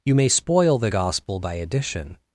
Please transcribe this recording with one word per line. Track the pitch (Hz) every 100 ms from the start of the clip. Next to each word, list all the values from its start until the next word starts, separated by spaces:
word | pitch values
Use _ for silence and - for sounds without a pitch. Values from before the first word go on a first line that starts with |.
You | 139
may | 135 131
spoil | - - 175 175 131
the | 110
Gospel | 95 92 - - 95
by | 90
addition. | 87 82 135 135 87 73 - _